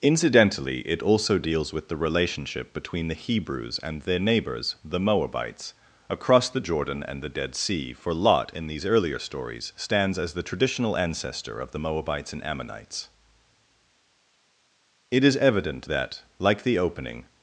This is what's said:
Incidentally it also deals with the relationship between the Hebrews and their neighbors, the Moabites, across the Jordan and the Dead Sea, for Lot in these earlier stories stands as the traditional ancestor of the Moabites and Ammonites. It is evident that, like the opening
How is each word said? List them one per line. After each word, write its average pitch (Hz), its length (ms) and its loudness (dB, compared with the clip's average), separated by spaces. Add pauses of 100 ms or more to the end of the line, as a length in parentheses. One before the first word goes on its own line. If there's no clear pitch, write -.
Incidentally 113 760 6
it 80 240 -2
also 107 340 4
deals 80 340 0
with 80 160 -6
the 82 100 -4
relationship 80 760 -2
between 82 340 -6
the 80 80 -4
Hebrews 69 680 -4
and 76 180 -8
their 90 180 0
neighbors, 90 640 0
the 82 160 -4
Moabites, 67 760 -2 (340)
across 120 400 4
the - 120 -4
Jordan 71 460 -2
and 69 140 -8
the 71 80 -8
Dead 67 260 -6
Sea, 69 380 -4
for 85 200 -4
Lot 85 420 4
in 85 100 -6
these 78 200 -6
earlier 92 340 2
stories 60 560 -10
stands 98 420 0
as 85 160 -4
the 87 100 -4
traditional 113 540 0
ancestor 78 600 -4
of 65 120 -10
the - 80 -8
Moabites 78 560 -4
and 76 120 -10
Ammonites. 73 640 -10 (2000)
It 127 140 4
is 135 120 6
evident 82 540 2
that, 69 360 -4 (180)
like 101 240 2
the 120 140 2
opening 62 480 -4 (160)